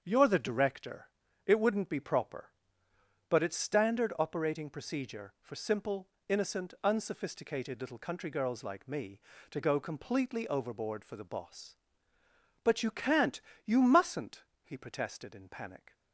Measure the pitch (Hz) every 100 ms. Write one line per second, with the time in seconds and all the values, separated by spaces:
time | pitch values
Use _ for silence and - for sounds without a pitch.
0 | 175 233 277 180 - - 135 - - -
1 | - _ _ _ - 220 226 202 190 147
2 | - 139 - - - _ _ _ _ _
3 | _ _ _ 165 160 - - 208 220 233
4 | 226 254 156 170 160 156 151 - - 151
5 | 131 107 101 _ - - - 208 208 196
6 | 185 _ - 202 196 196 180 - 196 220
7 | - - 170 - - 139 127 117 127 123
8 | - 180 165 139 131 117 104 98 - 147
9 | 98 98 _ - - 147 147 143 156 151
10 | - 254 254 226 226 143 120 107 110 107
11 | - 104 98 101 85 - - _ _ _
12 | _ _ _ _ _ _ - 226 226 -
13 | - 311 180 - - - - 240 254 320
14 | 359 - 104 - _ _ _ 127 120 -
15 | 110 - 104 101 95 - 101 90 - _
16 | _